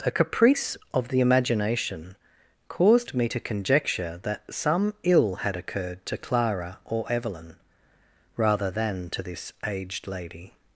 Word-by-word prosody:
A - - +1
caprice 260 +5 +4 0.2
of 125 -2 0
the 130 - +2
imagination 115 -8 +1 0.5
caused 230 +6 +4
me 120 -2 +1
to 120 - -3
conjecture 100 - 0
that 105 0 -4
some 190 +8 +1
ill 165 - +5
had 100 -2 -2
occurred 90 0 -6
to - - -3
Clara 105 -7 -2
or 115 +1 -3
Evelyn, 95 -9 -4 0.8
rather 105 -3 +2
than 95 -3 -3
to 95 - -3
this 90 -2 -9
aged 95 -2 -5
lady. 90 -1 -10
105 Hz, 135 wpm, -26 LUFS, 90-125 Hz, 0.8 s, ill